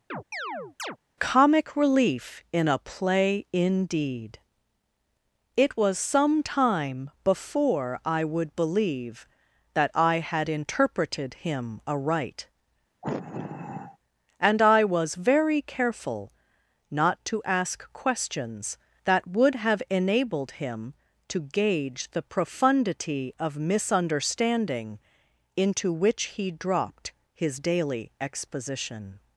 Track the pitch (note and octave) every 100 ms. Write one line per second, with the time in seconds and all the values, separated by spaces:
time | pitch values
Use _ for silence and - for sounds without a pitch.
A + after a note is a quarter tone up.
0 | _ - - - - F5+ G#4+ - - -
1 | _ _ - B3+ C#4+ D#4 - D4 D4 C4
2 | A3+ B2+ - - _ E3+ D#3+ C3+ - -
3 | F#3 F#3+ G3 G3+ - F3+ F3+ F#3+ F#3 D#3+
4 | C#3+ B2 A2 - _ _ _ _ _ _
5 | _ _ _ _ _ - C#4 - G3+ F#3+
6 | - C#4 D4 D4+ - - B3+ F3+ C#3 B2+
7 | C3+ _ F#3+ F#3+ - D4 C#4+ E3 B2 B2+
8 | D#3+ D#3+ D#3+ D#3+ D#3+ - D#3+ F#3+ G#3 C3+
9 | A#2+ A2 - _ _ _ _ - C#3+ -
10 | E3 E3 D#3+ D#3+ D#3 D3+ D3 - C4+ -
11 | D#3+ - C3 - E3+ C#3 A#2+ G#2+ - D3
12 | C#3 D#3+ B2 - - _ _ _ _ _
13 | - - - - - - - - - -
14 | _ _ _ _ F#3+ G#3+ G#3+ A3 G#3+ F3
15 | D#3+ F3 F#3 D4 D#4 D4+ - - A#3+ -
16 | C#3+ A2 G2 _ _ _ _ _ _ D3+
17 | E3 - - G#3+ - F#3 F#3 - - -
18 | C4+ A#3+ - - A#2 A2 - - _ _
19 | - F#3 F3+ F#3+ C4+ C4 G#3+ G#3 - F#3+
20 | F#3 A3+ B3+ D#3 C3+ - C3+ A2+ A2+ -
21 | _ _ _ F#3 C#3+ G3+ G#3+ E3+ C3+ B2
22 | - E3+ - - E3 - C4 C4+ G3+ D#3+
23 | - C#3 B2+ - D#3+ D3 D#3 G#3 - F#3+
24 | E3+ D3 - - A#3 A#3 G3+ B2 A2 G#2
25 | _ _ _ _ _ - G3 F#3+ F#3+ E3
26 | G3+ - - - F#3+ D#3+ F#3 F3+ A2+ -
27 | - _ _ _ D#3+ C3 E3+ F3 D3 A#2+
28 | G#2 _ C#3 - - C#3+ B2+ C3 - A2+
29 | G2 G2 _